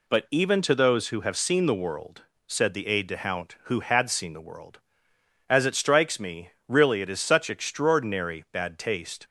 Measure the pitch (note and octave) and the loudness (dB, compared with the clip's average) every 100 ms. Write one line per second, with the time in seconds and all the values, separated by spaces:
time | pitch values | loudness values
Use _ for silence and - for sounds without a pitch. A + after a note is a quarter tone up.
0 | _ A2+ - D3 F#3 G3 F3 C3 C3 A#2+ | _ 0 2 0 2 2 2 4 4 4
1 | - A2+ F#2+ F#2 - F3+ E3+ G2+ F2+ D2+ | 0 -4 -4 -4 -2 2 2 0 -2 -6
2 | D2+ - _ _ _ - G#2+ F#2+ G2 G#2 | -10 -20 _ _ _ 0 0 0 -2 -2
3 | F#2+ F2+ G2+ F#2 E2+ - - A#2+ - A#2+ | -2 -6 -4 -6 -8 -18 -4 -4 2 0
4 | B2 - F2 D#2 E2 E2 E2+ - _ _ | 2 -6 -6 -12 -16 -18 -18 -20 _ _
5 | _ _ _ _ _ C3 C3 - - D3 | _ _ _ _ _ 2 2 -2 4 4
6 | E3 - F#2+ E2+ F2 _ - C3 C#3+ G#2 | 2 -4 -8 -10 -16 _ 0 4 4 4
7 | F#2 F#2+ - D#3+ - G#2+ - - D3+ D#3+ | -4 -6 2 2 2 -8 -8 -2 0 0
8 | A2+ F#2+ F2 D#2+ - F#2 F2 E2 - G2 | 0 -4 -4 -8 -10 -8 -8 -6 -6 -6
9 | D#2+ - - | -8 -16 -16